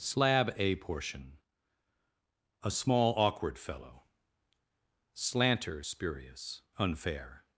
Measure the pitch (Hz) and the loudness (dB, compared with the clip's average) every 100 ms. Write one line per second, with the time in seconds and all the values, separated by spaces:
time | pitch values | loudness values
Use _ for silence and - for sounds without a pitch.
0 | - - 135 135 117 - 98 92 - 78 | -2 2 6 6 4 2 0 0 -4 -6
1 | - 67 65 69 _ _ _ _ _ _ | -6 -10 -14 -20 _ _ _ _ _ _
2 | _ _ _ _ _ _ 107 - - 123 | _ _ _ _ _ _ -4 0 2 4
3 | 117 110 104 - 78 - - 65 60 64 | 4 6 2 2 -6 -6 -10 -10 -12 -20
4 | _ _ _ _ _ _ _ _ _ _ | _ _ _ _ _ _ _ _ _ _
5 | _ - - 123 127 120 - 78 76 - | _ -8 -2 2 4 2 -2 -8 -10 -6
6 | 87 69 64 64 - - _ - 95 80 | -6 -6 -12 -14 -14 -14 _ -2 -2 0
7 | 90 71 - - _ | -4 -6 -12 -18 _